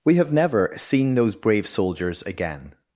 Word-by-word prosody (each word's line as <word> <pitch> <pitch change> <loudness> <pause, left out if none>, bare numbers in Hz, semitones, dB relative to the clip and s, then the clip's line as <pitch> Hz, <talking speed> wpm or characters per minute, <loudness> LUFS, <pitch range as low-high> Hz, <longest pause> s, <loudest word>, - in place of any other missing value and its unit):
We 160 +2 +5
have 175 -3 +2
never 155 +4 +1
seen 135 -1 +2
those 115 -5 +1
brave 105 -1 0
soldiers 90 -1 -2
again. 80 -8 -8
105 Hz, 165 wpm, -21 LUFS, 90-135 Hz, -, We